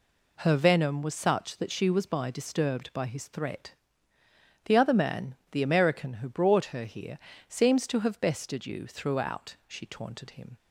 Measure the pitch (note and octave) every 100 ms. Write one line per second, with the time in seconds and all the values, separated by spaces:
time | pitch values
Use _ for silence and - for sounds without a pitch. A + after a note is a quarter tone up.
0 | _ _ _ - E3+ C#3+ E3+ F3 D3 C#3+
1 | D3+ - - C#3+ - - - - F#3+ F#3
2 | F#3+ - B2+ C3+ - - D3 B2+ - C#3
3 | B2 B2+ - - D3+ - - _ _ _
4 | _ _ _ _ _ _ - A3 C#4 A#3
5 | C#3 B2 C3+ - _ C#3+ C3+ F3 F3 -
6 | C3+ A2+ B2+ C#3+ F3+ G3+ - B2+ A2 G#2+
7 | - C3 - - _ - A#3+ C4 - A#3+
8 | A3 G#3 - C3+ - C3+ - G#2+ - -
9 | D3 C3 F2+ - - - _ - - -
10 | G#2+ A#2+ C3 - - A#2+ _